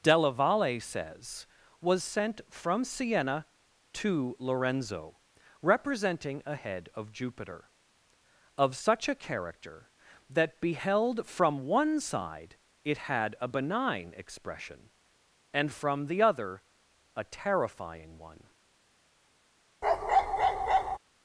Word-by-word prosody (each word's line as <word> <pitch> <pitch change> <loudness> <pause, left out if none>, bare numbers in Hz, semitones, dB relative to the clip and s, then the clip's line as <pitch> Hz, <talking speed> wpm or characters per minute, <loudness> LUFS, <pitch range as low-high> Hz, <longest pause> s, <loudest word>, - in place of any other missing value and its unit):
della 155 -2 +8
Valle 140 - +3
says - - -8 0.3
was 180 0 +3
sent 215 +1 -1
from 175 +8 -1
Siena 195 - -1 0.5
to 150 -12 -1
Lorenzo, 130 -8 -2 0.4
representing 195 - +2
a 150 +2 -5
head 100 - -7
of 110 0 -10
Jupiter, 125 +2 -9 0.9
of 135 -2 +3
such 220 - +3
a 285 - +2
character - - -8 0.4
that 160 -1 +2
beheld 200 +8 +1
from 145 -6 +2
one 300 - +4
side 280 - -6 0.3
it 150 0 0
had 110 -6 -1
a 125 - -1
benign 135 - -1
expression, - - -12 0.6
and 145 0 +2
from 145 0 -1
the 175 +7 0
other 100 - +3 0.5
a - - -4
terrifying 80 -1 -3
one. 80 0 -20
150 Hz, 100 wpm, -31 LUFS, 125-200 Hz, 0.9 s, della